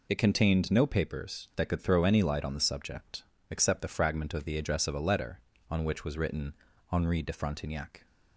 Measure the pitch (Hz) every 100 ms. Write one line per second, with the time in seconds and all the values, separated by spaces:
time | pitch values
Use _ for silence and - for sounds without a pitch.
0 | _ 98 107 - 104 92 87 104 - 101
1 | 80 69 - - - - 80 80 - 90
2 | 87 107 85 73 69 71 - 69 - -
3 | - - _ _ _ - - 95 - -
4 | 80 78 76 78 71 76 76 76 - 71
5 | 82 101 60 - _ _ _ 80 78 76
6 | 78 73 78 76 71 - _ _ _ 87
7 | 82 85 73 - 73 76 78 78 - -
8 | _ _ _